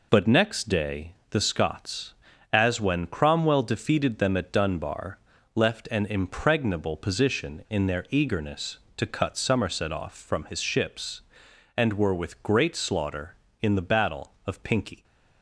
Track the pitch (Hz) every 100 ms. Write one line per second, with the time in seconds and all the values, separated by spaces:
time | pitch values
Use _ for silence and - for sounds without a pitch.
0 | _ 107 95 139 214 - - 90 73 71
1 | 80 - _ 107 - - 98 - - -
2 | - _ - _ _ 110 117 113 101 87
3 | 85 - 151 165 160 143 110 113 - 156
4 | 139 107 98 95 87 107 98 87 76 -
5 | 92 - _ _ _ - 113 117 - 110
6 | 101 104 90 - 151 156 123 85 80 80
7 | 101 92 135 - 71 76 - 104 95 90
8 | - 135 143 92 73 71 - - _ -
9 | 110 - 82 - - 127 92 - 80 78
10 | - - - 85 80 - - 131 92 -
11 | - - _ - - - _ - 113 101
12 | 101 90 85 - - 107 165 - - 90
13 | 73 73 76 - _ _ 110 98 87 110
14 | 98 73 - _ - - - 113 - -
15 | _ _ _ _